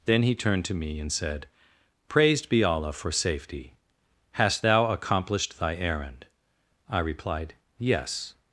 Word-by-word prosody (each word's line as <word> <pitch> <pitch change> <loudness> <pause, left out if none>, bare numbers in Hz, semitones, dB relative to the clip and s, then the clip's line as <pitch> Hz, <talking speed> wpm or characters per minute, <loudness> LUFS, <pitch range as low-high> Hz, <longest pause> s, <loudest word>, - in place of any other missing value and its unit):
Then 115 +1 +5
he 125 +1 +3
turned 105 -6 0
to 95 - -3
me 75 -3 -5
and 75 0 -7
said, 75 -3 -3 0.6
'Praised 150 0 +5
be 115 -2 +5
Allah 80 -5 0
for 75 - -6
safety! - - -3 0.6
Hast - - +2
thou 110 +1 +5
accomplished 100 -1 -1
thy 80 -1 -1
errand?' 75 -7 -5 0.6
I - - 0
replied, 80 0 -5 0.2
'Yes!' - - -2
90 Hz, 140 wpm, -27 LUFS, 80-110 Hz, 0.6 s, Then